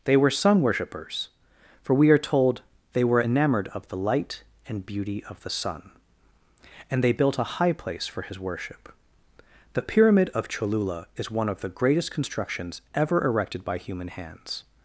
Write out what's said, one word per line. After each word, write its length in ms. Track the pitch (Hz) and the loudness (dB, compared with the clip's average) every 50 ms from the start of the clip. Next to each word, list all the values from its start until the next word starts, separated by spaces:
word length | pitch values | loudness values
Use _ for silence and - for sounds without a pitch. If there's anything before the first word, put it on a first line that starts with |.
| _ | _
They 120 | - 135 | 4 4
were 140 | 135 139 139 | 4 4 4
sun 300 | - - - 202 208 190 | 0 2 2 4 4 4
worshippers; 680 | 143 117 98 - - - - 82 78 - - - - - _ _ _ _ _ _ _ _ - _ _ | 4 2 0 0 -4 -8 -8 -14 -14 -10 -10 -10 -10 -12 _ _ _ _ _ _ _ _ -20 _ _
for 100 | - 131 | 0 4
we 160 | 135 151 151 | 4 6 6
are 80 | 151 | 6
told 460 | 147 151 - - 139 127 127 123 - _ _ _ _ _ _ _ | 6 4 2 2 4 4 4 2 0 _ _ _ _ _ _ _
"they 100 | 127 123 | 0 2
were 180 | 120 120 120 | 4 4 2
enamored 480 | 113 113 120 139 151 147 127 104 95 - | 2 2 2 2 2 2 2 0 -2 -4
of 200 | - 101 - _ | -10 -12 -10 _
the 80 | - | -8
light 480 | 95 95 104 120 143 - - - - - _ _ _ _ - | -4 -2 0 0 0 -2 -6 -12 -16 -16 _ _ _ _ -10
and 180 | 110 101 95 | -8 -8 -8
beauty 380 | - 101 101 98 104 101 107 - | -6 -6 -6 -4 -4 -6 -8 -10
of 180 | - 95 - | -12 -18 -12
the 80 | - 92 | -10 -8
sun," 400 | - - - 98 80 78 - 95 _ _ _ _ _ _ _ _ _ _ _ _ _ _ - - - - - _ | -8 -6 -6 -6 -8 -8 -14 -20 _ _ _ _ _ _ _ _ _ _ _ _ _ _ -20 -20 -20 -20 -8 _
and 140 | 139 127 | -2 2
they 80 | 123 123 | 2 2
built 260 | 117 - 139 139 131 | 4 4 2 2 2
a 220 | - 117 - - - | 0 -4 -4 -2 0
high 140 | 175 180 | 0 0
place 340 | 160 165 - 98 85 82 - | 0 -2 -6 -8 -6 -6 -8
for 160 | - - - | -8 -8 -10
his 160 | 92 - 98 95 | -10 -10 -10 -8
worship. 540 | 92 92 87 - - - - _ _ - _ _ _ _ _ _ _ _ _ - _ _ _ - _ _ | -6 -6 -6 -6 -10 -14 -16 _ _ -20 _ _ _ _ _ _ _ _ _ -20 _ _ _ -20 _ _
The 100 | _ 139 | _ -6
pyramid 460 | - - - 214 220 220 208 190 185 - | -6 2 4 6 6 8 8 6 4 2
of 180 | - 117 107 | 0 -4 -4
Cholula 640 | - - - 110 101 107 107 101 95 87 85 87 _ _ | -4 -6 -4 -2 -2 0 0 -2 -2 -4 -6 -10 _ _
is 160 | - 110 - | -10 -8 -6
one 160 | 110 110 110 104 | -4 -2 -2 -2
of 140 | 98 - | -4 -4
the 60 | - 95 | -6 -10
greatest 440 | 90 - 127 131 147 165 160 - | -4 0 0 2 2 0 -2 -4
constructions 680 | - - 135 - - - 98 - - - 90 87 - - _ _ - | -6 -6 -6 -4 -4 -6 -6 -6 -6 -8 -8 -10 -12 -14 _ _ -2
ever 300 | 143 151 147 175 170 - | -2 0 0 0 0 0
erected 400 | 135 113 110 98 - - 92 - | 0 0 0 -2 -2 -8 -10 -6
by 140 | - 92 90 | -6 -6 -6
human 300 | - - 95 90 90 90 | -6 -8 -8 -8 -8 -10
hands. 560 | - - 87 80 82 - _ - - - _ _ _ _ | -10 -12 -14 -14 -16 -18 _ -12 -12 -12 _ _ _ _